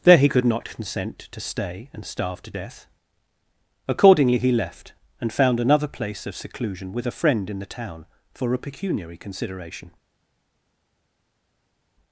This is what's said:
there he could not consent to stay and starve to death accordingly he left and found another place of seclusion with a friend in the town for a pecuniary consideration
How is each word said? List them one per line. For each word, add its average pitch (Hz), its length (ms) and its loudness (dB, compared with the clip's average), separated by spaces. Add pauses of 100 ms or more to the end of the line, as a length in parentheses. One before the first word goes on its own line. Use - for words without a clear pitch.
there 180 140 10
he 139 120 6
could 123 160 2
not 117 240 -2
consent - 640 -8
to - 80 -14
stay 101 540 -8
and 107 100 -12
starve - 400 -6
to - 80 -14
death 92 380 -12 (1000)
accordingly 135 500 6
he 123 160 2
left 104 400 -4 (260)
and 117 140 -4
found 127 260 2
another 139 300 4
place - 360 -8
of 101 120 -8
seclusion 95 560 -8
with 117 120 -4
a 127 60 -2
friend 110 380 0
in 101 100 -6
the 95 60 -8
town 85 400 -10 (280)
for 123 200 0
a 127 60 0
pecuniary 117 580 -6
consideration 92 760 -10 (2250)